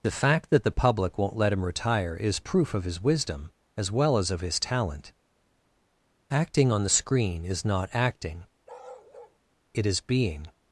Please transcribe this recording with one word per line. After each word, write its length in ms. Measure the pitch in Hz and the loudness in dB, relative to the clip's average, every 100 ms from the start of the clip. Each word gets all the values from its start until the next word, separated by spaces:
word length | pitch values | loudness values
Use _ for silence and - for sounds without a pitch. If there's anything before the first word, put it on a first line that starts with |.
The 80 | 110 | -2
fact 380 | - 135 160 - | 2 2 2 4
that 140 | 151 | 2
the 80 | 107 | 2
public 480 | - 123 107 92 - | 2 2 2 -2 0
won't 160 | 101 | -2
let 180 | 110 104 | 2 2
him 100 | 98 | 2
retire 520 | 90 - 117 113 87 | -2 -2 0 0 0
is 240 | 82 107 98 | -2 -2 -2
proof 340 | - 185 160 | 0 0 2
of 120 | 107 | -2
his 140 | 90 85 | -4 -2
wisdom, 520 | 113 156 - 73 76 _ _ - | 0 0 -2 -6 -10 _ _ -6
as 140 | 98 | -4
well 260 | 110 151 117 | 0 2 2
as 140 | 87 | 0
of 100 | 90 | -2
his 180 | 87 - | -2 -4
talent 540 | - 127 98 73 - _ _ _ _ _ _ _ _ _ _ _ _ | -2 -2 -2 -6 -14 _ _ _ _ _ _ _ _ _ _ _ _
Acting 400 | 143 165 - 131 | -2 2 4 4
on 160 | 107 | 4
the 60 | 98 | 2
screen 560 | - - 131 104 85 | 0 2 0 0 -4
is 200 | 87 92 | -6 -2
not 240 | 107 98 95 | 0 0 -2
acting, 520 | 120 123 - 85 85 85 _ - - - - - - 466 _ _ _ _ | 0 0 -2 -10 -10 -16 _ -20 -20 -18 -20 -20 -20 -20 _ _ _ _
it 120 | - 104 | -2 -2
is 140 | 92 | -2
being. 480 | - 127 110 76 76 _ _ | -2 0 0 -4 -14 _ _